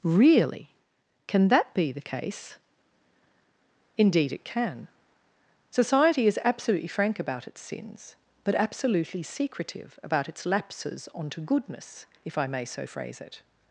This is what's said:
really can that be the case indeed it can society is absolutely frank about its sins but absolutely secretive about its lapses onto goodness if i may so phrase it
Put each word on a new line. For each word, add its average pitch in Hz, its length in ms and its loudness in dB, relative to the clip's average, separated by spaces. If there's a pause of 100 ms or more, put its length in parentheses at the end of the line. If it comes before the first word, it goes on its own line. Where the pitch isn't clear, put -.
really 190 680 4 (560)
can 190 220 4
that 277 240 4
be 160 180 0
the 135 100 -10
case - 560 -8 (1400)
indeed 165 360 4
it 143 100 -10
can 160 440 -6 (840)
society 269 560 4
is 202 180 4
absolutely 220 420 0
frank 208 320 -2
about 127 280 -6
its - 140 -18
sins - 540 -14 (300)
but 196 100 2
absolutely 190 680 0
secretive - 800 -8
about 147 260 -2
its - 180 -10
lapses - 680 -4
onto 156 280 -8
goodness 160 680 -4 (180)
if - 140 -6
i 139 80 0
may 131 180 -4
so 131 220 -10
phrase 123 360 -12
it - 200 -18 (300)